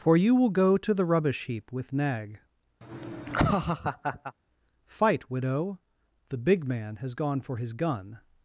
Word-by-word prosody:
For 165 0 +7
you 210 +8 +6
will 255 -1 +6
go 190 0 +5
to 215 +2 0
the 195 -2 +2
rubbish 165 -6 +1
heap 115 -4 -8
with 130 +1 -8
Nag. 115 -7 -3 2.5
Fight, - - +1
widow! 135 +9 -3 0.5
The 135 - -6
big 155 - +2
man 110 -4 -5
has 130 +1 -8
gone 145 0 -2
for 130 +1 -8
his 120 0 -6
gun! 115 - -4
135 Hz, 140 wpm, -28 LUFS, 120-175 Hz, 2.5 s, For